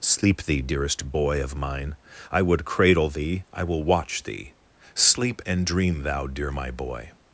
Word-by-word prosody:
Sleep 100 -5 +3
thee, 75 -4 0
dearest 70 +1 -3
boy 75 -2 0
of 70 +2 -9
mine! 70 +1 -6 0.4
I 90 - +3
would 85 -3 +2
cradle 90 -4 +4
thee, 80 +5 -5
I 90 - -5
will 85 -3 -3
watch - - 0
thee. - - -11 0.4
Sleep 125 -1 +6
and 90 0 -1
dream 85 -4 0
thou, 70 -2 -3
dear 70 +1 -6
my 65 -2 -6
boy!" 60 0 -10
75 Hz, 170 wpm, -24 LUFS, 70-90 Hz, 0.4 s, Sleep